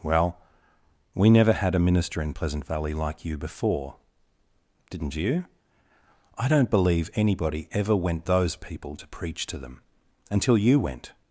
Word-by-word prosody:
"Well, 80 +2 +1 0.8
we 100 +4 +5
never 115 0 +8
had 95 -3 -1
a - - +2
minister 85 -1 +1
in 75 -1 -4
Pleasant 75 -2 -5
Valley 75 0 -4
like 75 0 -5
you 80 -2 -5
before." - - -4 0.9
"Didn't 75 -1 -7
you?" 130 - -1 0.9
"I 120 - -1
don't 140 -4 +4
believe 90 -5 +2
anybody 85 -8 -1
ever 105 +1 +1
went 85 -3 -2
those 90 -2 +1
people 75 +1 -12
to - - -15
preach 80 -2 -7
to - - -7
them, 65 -2 -15 0.5
until 110 +4 +3
you 125 +7 +5
went." 65 - -7
85 Hz, 155 wpm, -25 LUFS, 75-105 Hz, 0.9 s, never